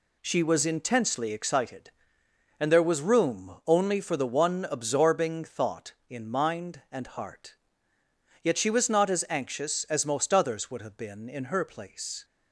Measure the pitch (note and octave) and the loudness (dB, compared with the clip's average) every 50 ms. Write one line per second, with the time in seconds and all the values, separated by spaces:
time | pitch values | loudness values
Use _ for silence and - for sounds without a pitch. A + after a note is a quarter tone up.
0 | _ _ _ _ - - - F3 E3 D3+ E3 D3+ C#3 E3 D#3+ D#3 - - A#3 B3+ | _ _ _ _ -8 -2 0 0 4 4 2 2 2 0 -2 -2 0 2 2 2
1 | G#3+ - - - A#2 A2 G#2+ G#2+ - - D3+ C3+ A#2+ - G2+ F#2 _ - _ _ | 2 0 -2 -4 -4 -6 -6 -6 -2 0 0 0 0 0 -10 -20 _ -20 _ _
2 | _ _ _ _ _ _ _ _ _ _ _ _ D3+ D3+ D#3+ E3+ E3 E3+ E3+ C#3 | _ _ _ _ _ _ _ _ _ _ _ _ 2 6 6 6 6 6 2 0
3 | C#3+ F#3+ A#3+ A#3+ F#3 C3+ A2+ F#2 F#2 F#2 F#2+ - _ - E3 F3 F#3+ G3+ G3+ G3 | 2 4 4 4 4 2 0 -6 -12 -16 -18 -8 _ 4 4 4 4 2 0 -2
4 | - - F3 C#3 C3+ B2 A#2 C#3 E3 F3 F3+ F#3 F#3 - D3 B2 A2+ A2+ B2+ C#3 | -2 -4 -2 -2 -2 0 2 2 2 2 2 -4 -4 -6 -6 -6 -4 0 2 4
5 | D#3 E3 D#3+ - E3 D#3+ E3 E3 D#3 - _ - C3+ A2 E2+ D#2+ _ - _ _ | 6 4 4 2 -2 -4 -4 -8 -10 -12 _ -2 -2 -2 -2 -6 _ -20 _ _
6 | _ _ B2+ A#2 A2 A2 A#2 C3 D3 D#3+ E3+ E3+ F3 F3 D#3+ C#3+ _ _ - C3 | _ _ -12 -12 -10 -6 -2 0 0 0 0 -4 -8 -12 -14 -16 _ _ -10 -10
7 | B2 - - - G#2+ F#2 - _ - - _ _ _ _ _ _ _ _ _ _ | -10 -10 -10 -10 -10 -10 -12 _ -20 -20 _ _ _ _ _ _ _ _ _ _
8 | _ _ _ _ _ _ _ _ _ E3 E3+ - - G#3+ G#3+ B3 A#3 - A3 G3+ | _ _ _ _ _ _ _ _ _ -2 0 0 0 2 2 2 0 2 2 2
9 | G3+ F#3+ F#3+ D#3+ E3+ - E3+ C#3+ A#2+ - - - C#3+ D3+ - - - - D#3 C#3+ | 2 2 0 -2 -2 -4 -4 -6 -4 -6 -8 -8 -6 -6 -6 -6 -4 -2 -2 -2
10 | - D3 D3 C3+ - - G3 F#3+ D#3+ C3 A2 G#2 - - B2+ A2+ G#2+ A2 G2+ - | 0 -2 -2 -2 0 4 4 4 4 2 -4 -6 -8 -10 -10 -12 -12 -14 -12 -12
11 | A#2+ G#2 G2+ G#2 A2 B2 C#3+ C#3+ C3 B2 F#3 F#3+ E3 - - - G2+ F#2+ _ - | -12 -10 -10 -12 -12 -10 -8 -8 -8 -4 -4 -4 -4 -4 -8 -14 -14 -14 _ -12
12 | - - - - - _ _ _ _ _ | -12 -12 -12 -14 -16 _ _ _ _ _